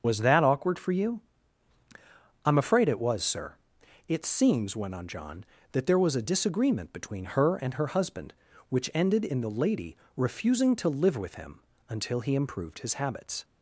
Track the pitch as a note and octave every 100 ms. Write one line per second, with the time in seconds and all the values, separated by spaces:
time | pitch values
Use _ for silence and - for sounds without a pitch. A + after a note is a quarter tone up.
0 | A#2 G#2 A#2+ D#3 C#3 C#3+ F3+ F3 - F3+
1 | G#3+ A#3 _ _ _ _ _ _ _ -
2 | - - _ _ - D3 - A#3+ G3 G#2+
3 | A#2+ G#2+ - - D2 - _ _ - -
4 | - D#3+ - - C4 C#3 G2+ A2 G2 F2+
5 | F2 E2 D2+ E2 - _ _ C3 C3 F#3
6 | F3+ C3+ G#2+ F#3 G#3+ F3 C4+ C#3+ E2 -
7 | - G2 F#2 - D3+ F#3 B2+ C3+ D3 F#3
8 | F#3 - D2 - _ - _ C3 - D#3+
9 | E3 A3 G#3+ C3 A2+ G#2+ E3+ F#3+ E2 -
10 | _ - B2+ - A3+ B3 C4 A#3 E3+ C#3
11 | F3+ C3+ F2 - D2 D2 _ _ _ A2
12 | - B2 A#2 C3+ C#3 - E2 - A2+ -
13 | C#3 - - - - _